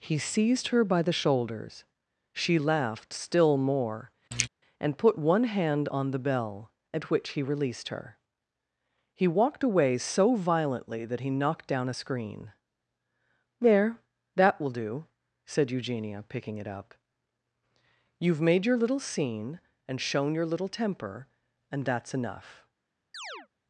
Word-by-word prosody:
He 160 - -1
seized 225 - +1
her 240 -1 +5
by 185 -5 +2
the 175 - +1
shoulders. 120 -8 -1 0.5
She 170 -1 +2
laughed 150 -8 0
still 160 -4 +4
more, 130 -4 -1 0.7
and 150 -1 -2
put 160 -8 +4
one 195 +8 +5
hand 160 - 0
on 135 0 -2
the 135 - -3
bell, 115 -6 -3 0.2
at 160 -1 -5
which - - 0
he 150 - -3
released 140 -4 -3
her. - - -11 1.0
He 185 - +1
walked 230 - +2
away 140 - +4
so 205 - +3
violently 145 - -1
that 120 +1 -5
he 135 0 -2
knocked 145 +3 -1
down 130 -2 -1
a 125 - -4
screen. 115 -5 -7 1.1
'There, 225 -1 +5 0.4
that 190 -2 +6
will 140 -2 -2
do,' 120 +5 -7 0.4
said 145 -5 +1
Eugenia, 110 -5 -5
picking 110 -3 -8
it 105 0 -10
up. 100 -1 -12 1.2
'You've 165 -1 +3
made 185 +4 +4
your 250 +1 +4
little 250 +4 +1
scene, 135 - -4 0.3
and 130 -1 -5
shown 145 +3 0
your 165 +1 0
little 165 +4 -3
temper, 150 - -5 0.5
and 140 -2 -4
that's 120 -3 -2
enough. 125 -4 -7
145 Hz, 140 wpm, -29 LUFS, 120-175 Hz, 1.2 s, that